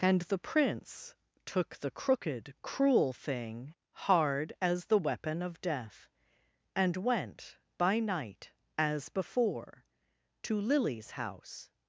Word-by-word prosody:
And 185 -1 +6
the 180 +2 -1
prince 310 - 0 0.3
took - - -1
the - - -4
crooked, 155 - -1
cruel 265 - +4
thing, 125 +2 -6 0.2
hard 155 -5 +3
as 180 -1 +1
the 215 - +6
weapon 160 -1 -2
of 175 -2 -7
Death, 130 - -5 0.7
and 185 -2 +3
went 245 +6 -2 0.2
by 185 +5 +4
night 175 - -4 0.3
as 150 -2 +1
before 215 +5 -1 0.6
to 215 -2 -1
Lily's 205 - +1
house. - - -8
175 Hz, 115 wpm, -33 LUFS, 145-210 Hz, 0.7 s, And